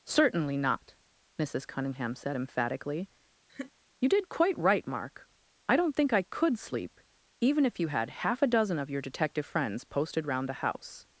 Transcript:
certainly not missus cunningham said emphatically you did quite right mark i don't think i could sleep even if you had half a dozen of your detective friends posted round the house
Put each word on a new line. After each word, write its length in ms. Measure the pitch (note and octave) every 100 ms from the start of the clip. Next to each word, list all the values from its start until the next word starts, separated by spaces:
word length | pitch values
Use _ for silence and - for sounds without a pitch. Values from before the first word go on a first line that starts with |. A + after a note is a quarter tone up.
certainly 540 | - - D4+ E3+ D3 C#3
not 380 | C#3 - - _ _ _ _ -
missus 300 | D3+ C3+ -
cunningham 480 | - C3+ C3 A#2
said 200 | B2 C#3
emphatically 760 | C#3 C3 - A#2+ C3+ D3 D3+ G3 _ _ _ _ - C4+ _ _ _
you 80 | C4
did 220 | G4+ F#4+
quite 280 | - F4+ -
right 280 | E3+ G3+ -
mark 440 | B2 A#2 - - _ _ _ -
i 100 | C4
don't 200 | F4 C#4
think 160 | D4
i 100 | G#3
could 360 | F#3+ - E4 A#3+
sleep 420 | - A#2+ F2+ _ _ _ _ _
even 240 | A#3+ D4
if 160 | C4+ -
you 80 | D#3+
had 320 | C#3 A2+ -
half 220 | F3 B3
a 100 | C4
dozen 260 | A3+ G#3 D#3+
of 120 | C#3+
your 100 | C#3
detective 460 | C3 - D#3 - C#3+
friends 380 | E3+ B2 G#2
posted 420 | - C#3+ D#3+ - D3+
round 200 | C3 C3
the 140 | C3
house 460 | C3 - - - - _